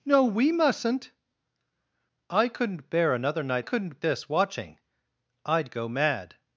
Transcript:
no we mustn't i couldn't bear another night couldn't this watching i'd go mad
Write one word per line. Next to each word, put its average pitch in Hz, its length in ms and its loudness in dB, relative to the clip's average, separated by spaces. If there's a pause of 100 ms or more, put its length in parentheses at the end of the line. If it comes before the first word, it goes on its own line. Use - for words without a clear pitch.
no 277 220 6
we 240 260 2
mustn't 269 600 0 (1160)
i 214 180 2
couldn't 214 420 -4
bear 165 240 2
another 143 300 -2
night 127 220 -2
couldn't 170 420 -4
this 151 280 -2
watching 147 500 -2 (680)
i'd 160 260 -2
go 117 180 -4
mad 123 460 -2 (220)